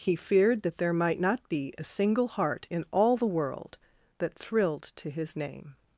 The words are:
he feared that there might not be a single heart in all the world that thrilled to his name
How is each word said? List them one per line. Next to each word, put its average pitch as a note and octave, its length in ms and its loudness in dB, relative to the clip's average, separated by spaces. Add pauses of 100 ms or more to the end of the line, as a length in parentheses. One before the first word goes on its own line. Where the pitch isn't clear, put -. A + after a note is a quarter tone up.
he F3+ 120 2
feared G3+ 480 4
that E3 160 -4
there F3 140 2
might E3+ 260 2
not F#3 280 0
be C#3 300 -4
a D#3+ 60 -10
single A3 460 0
heart D3+ 400 -2
in E3+ 240 -4
all A3+ 240 4
the A#3 100 0
world D#3+ 520 -4 (400)
that E3+ 140 -2
thrilled F#3+ 520 0 (100)
to - 160 -8
his D#3+ 240 -6
name C#3+ 400 -8 (220)